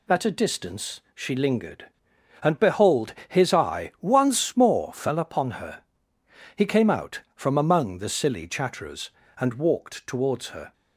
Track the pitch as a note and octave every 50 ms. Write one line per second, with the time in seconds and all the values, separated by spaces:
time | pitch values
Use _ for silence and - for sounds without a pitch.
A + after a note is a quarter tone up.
0 | _ - F#3 F3 - A3 E3 - A3+ - - - - F2 F2 G#2+ - - - -
1 | _ _ _ - - - C3+ B2+ C#3 C#3 B2+ A2 - D#2+ D#2 - - _ _ _
2 | _ _ _ _ _ _ _ - - D3+ D#3+ - A3 F#3 - - G#3 F#3+ D3+ A#2+
3 | A2 - - - - _ - F#3 F#3 E3+ - E3+ C3+ F2 D#2+ F2 E2+ - _ _
4 | - F3+ B3+ C4+ C#4 C#4 B3 - - - - B3 B3+ A3+ D#3+ F#2 D2+ - - -
5 | - D3+ D3 E3 D#3+ _ - D3+ C3+ B2+ G2+ - F2 D#2+ - - _ _ _ _
6 | _ _ _ _ _ _ _ - - - _ - G#3 G3 - G#3+ A3 G#3 D#3+ G#2
7 | D2 - - - _ _ _ - - C3+ C#3 D3 D3 D#3+ F3+ E3+ C3+ G2 F2+ F2+
8 | G2+ G#2+ - - - D3 A#2 F2 D#2+ E2+ - - C#3 B2 - - E2 D2 D2 -
9 | - - _ _ _ _ _ - C3+ B2+ A2+ B2 D3+ E3+ C#3 - _ - - -
10 | _ - - B2 C3 C3+ B2+ A#2 - - - E2 D2 - _ _ _ _ _